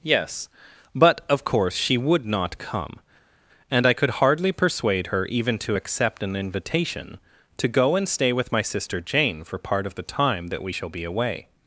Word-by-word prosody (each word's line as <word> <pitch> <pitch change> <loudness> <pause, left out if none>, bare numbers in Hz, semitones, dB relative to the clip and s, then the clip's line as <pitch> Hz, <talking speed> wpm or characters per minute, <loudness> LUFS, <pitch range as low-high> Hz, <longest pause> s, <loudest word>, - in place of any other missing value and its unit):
"Yes; - - 0 0.5
but, 170 +1 +7
of 140 -1 +2
course, 90 -2 +1
she 130 - +2
would 145 +3 +2
not 90 -6 -2
come, - - -7 0.7
and 125 +1 +4
I 125 - +8
could 125 0 -1
hardly 160 +8 +4
persuade 95 - +1
her 95 -2 -1
even 120 -1 -1
to - - -2
accept - - -1
an 100 -2 -4
invitation 100 - -4 0.4
to - - +1
go 130 +5 +3
and 195 0 0
stay 130 -8 +2
with 125 0 -2
my 110 - +2
sister 100 -4 -4
Jane 90 - +1
for - - -8
part 100 0 -2
of 95 - -11
the - - -8
time 120 -12 -1
that - - -6
we 95 - -5
shall 90 - -6
be 85 -2 -8
away. 115 +6 -3
120 Hz, 190 wpm, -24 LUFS, 95-140 Hz, 0.7 s, I